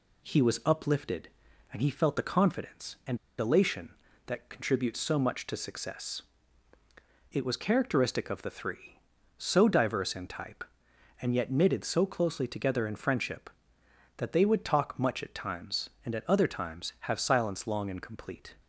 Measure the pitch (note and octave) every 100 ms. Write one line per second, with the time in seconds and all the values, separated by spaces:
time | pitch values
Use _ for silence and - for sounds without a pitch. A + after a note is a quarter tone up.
0 | _ _ - D#3 A#2+ A2+ - D#3 - D3
1 | - F2 - _ _ _ _ G#2 D3 -
2 | D#3 - - F3+ F#3+ - - - - -
3 | - B2 _ - A2+ E3 G3 - D#2+ -
4 | _ _ - A#2+ _ - - B2+ B2 -
5 | - D3+ B2+ - - G#2+ - - G#2 -
6 | - - - _ _ _ _ _ _ -
7 | _ _ _ C#3+ C3 A#2 - B3 B3 D3
8 | B2 - - F#2+ G2+ - G2 F2+ - _
9 | _ _ _ _ - F3+ A3 D#3+ A2 G#2
10 | F#2 F#2 F2+ - - - - _ _ _
11 | _ _ B2 B2 A#2 C3 F#3 A#2 - D#3+
12 | F#3+ - E3+ - B2 A2 C3+ B2 A2 G#2+
13 | - B2+ - E2 - _ _ _ _ _
14 | _ - B2+ E3 G3+ A3 - D3 C3+ -
15 | B2+ - - - G2+ F2 F#2 - - _
16 | - A2 - G3 F3 - E2+ E2 - -
17 | - A2 - C3 A2 F#2+ - G#2+ G2 F#2
18 | - A2 - F2+ - -